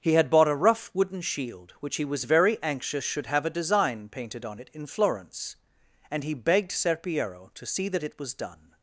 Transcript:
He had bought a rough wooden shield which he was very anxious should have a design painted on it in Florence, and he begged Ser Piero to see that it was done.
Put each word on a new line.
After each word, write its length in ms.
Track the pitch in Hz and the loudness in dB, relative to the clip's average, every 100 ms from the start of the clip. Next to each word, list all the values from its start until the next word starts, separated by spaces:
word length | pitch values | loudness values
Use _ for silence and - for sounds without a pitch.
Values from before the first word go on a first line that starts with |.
He 120 | 165 | 6
had 180 | 160 143 | 4 6
bought 160 | 160 156 | 6 6
a 80 | |
rough 340 | 143 190 220 - | 6 4 4 -4
wooden 260 | 185 185 185 | -2 -2 -2
shield 520 | 175 - 123 95 90 - | -6 -4 -6 -8 -18 -10
which 180 | 143 - | -6 -4
he 80 | |
was 180 | 147 139 | -2 -4
very 340 | 123 160 180 147 | 4 6 6 2
anxious 400 | 156 139 - 143 | -4 -4 -4 -4
should 240 | - 147 139 | -4 -6 0
have 180 | 147 | 0
a 60 | 156 | 0
design 580 | 160 160 208 160 110 104 | -4 2 2 2 -2 -10
painted 340 | 131 117 120 | -10 -10 -8
on 140 | 113 | -8
it 160 | 104 127 | -10 -14
in 140 | 156 147 | -12 -10
Florence, 720 | - 202 107 87 - - - _ _ _ _ _ | 2 2 2 -6 -12 -12 -14 _ _ _ _ _
and 140 | 156 | -6
he 100 | 143 | -4
begged 380 | 143 113 196 185 | -2 2 2 2
Ser 240 | - 175 | -2 -2
Piero 560 | 165 185 156 107 90 95 | -2 -2 -2 -2 -6 -18
to 120 | - 120 | -14 -8
see 220 | - 190 | -4 -2
that 140 | 175 | -2
it 140 | 147 - | -4 -8
was 160 | 135 | -10
done. 420 | - 104 80 78 _ | -8 -10 -10 -20 _